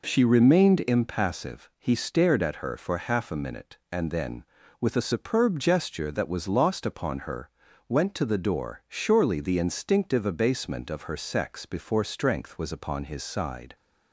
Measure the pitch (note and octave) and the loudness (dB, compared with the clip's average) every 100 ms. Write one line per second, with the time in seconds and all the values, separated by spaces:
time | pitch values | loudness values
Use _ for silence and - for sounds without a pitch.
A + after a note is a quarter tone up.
0 | - - A#2+ A#2+ B2 E3+ G3 F#3 - B2 | 0 4 6 8 8 10 8 6 4 0
1 | A#2 - F#2+ - - A#1 - _ - A#2+ | 0 -2 -2 -2 -10 -12 -20 _ 0 0
2 | - E3 F3+ B2+ E2 - C2 A#1+ - F2 | 0 2 4 4 0 -4 -8 -8 -4 -4
3 | - A#2+ - D#2 C2+ A#1 - - _ F2+ | -2 -4 -2 -6 -6 -8 -14 -20 _ -4
4 | E2 E2 B1+ A#1+ - _ - _ A#2 B2+ | -2 -2 -4 -8 -14 _ -20 _ -2 -2
5 | - A#2 - A3+ A#3+ D#3+ E3+ F3 - - | -2 -4 0 2 2 2 0 0 -2 -6
6 | D2+ D#2 D#2+ F2 E2 G#2+ E3 F#3 G#2+ - | -4 -4 -4 -4 0 2 2 0 -8 -6
7 | E2 C2+ D2+ B1 C2 _ _ _ _ B2 | -6 -6 -8 -10 -12 _ _ _ _ 0
8 | G3 - B2 G#2 G2 D#2+ A#1 A1+ _ - | 0 -2 -2 0 0 -2 -4 -10 _ -8
9 | - A3+ D3 D#2 D2+ F2+ F2 - - G3 | 2 4 4 0 0 0 0 -4 0 0
10 | F#3+ B2+ G2+ D#2+ A2+ B2+ - B1+ B1+ D#2 | 2 -2 -2 0 0 0 -6 -8 -6 -8
11 | - D2+ - A2+ D#2 - - E2+ - A2 | -6 -8 -4 -4 -4 -10 -10 -10 -2 -2
12 | G#2 - C3+ D#2 - - D#2+ D#2 - C#2+ | -2 -2 -2 -2 -8 -8 -8 -6 -6 -6
13 | C#2+ C#2+ - - D#2 B1 B1 - _ _ | -6 -8 -8 -6 -6 -8 -14 -20 _ _
14 | _ | _